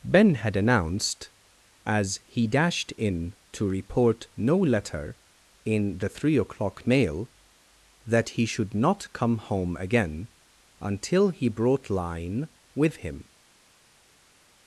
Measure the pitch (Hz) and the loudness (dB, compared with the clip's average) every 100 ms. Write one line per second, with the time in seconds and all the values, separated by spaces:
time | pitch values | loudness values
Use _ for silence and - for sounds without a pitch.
0 | - 165 220 131 107 98 107 120 80 95 | 6 6 8 4 0 2 4 4 2 -2
1 | - - - _ _ _ _ _ - 107 | -4 -6 -14 _ _ _ _ _ -2 0
2 | 95 95 - 120 113 135 170 - - - | 0 -6 -8 -2 0 2 2 0 -8 -4
3 | 107 87 85 - _ - 104 95 - 131 | -2 -2 -6 -10 _ -4 -2 -2 -2 2
4 | 120 113 - - 113 180 165 107 - 78 | 2 2 -6 -4 0 2 2 0 -2 -10
5 | 73 - _ _ _ _ 110 107 101 90 | -10 -14 _ _ _ _ -2 0 0 -2
6 | 95 - 147 143 - - 104 - - 131 | -6 -2 0 2 0 -4 -6 -4 0 2
7 | 98 76 117 _ _ _ _ _ _ _ | 2 -2 -10 _ _ _ _ _ _ _
8 | 110 117 117 - 117 - 101 101 143 202 | 0 0 2 -2 -2 -2 -4 0 0 0
9 | - - 120 113 - 98 90 87 92 117 | -6 -4 0 0 -2 -2 -2 -6 -2 0
10 | 87 80 110 _ _ _ _ _ 104 98 | 0 -6 -12 _ _ _ _ _ -6 -6
11 | - 180 202 165 120 104 120 139 - 98 | -2 2 2 0 -4 0 0 0 -2 -4
12 | 85 82 85 107 156 _ _ 131 156 - | -4 -6 -6 -6 -8 _ _ -2 -2 -2
13 | 85 71 - _ _ _ _ _ _ _ | -10 -12 -16 _ _ _ _ _ _ _
14 | _ _ _ _ _ _ | _ _ _ _ _ _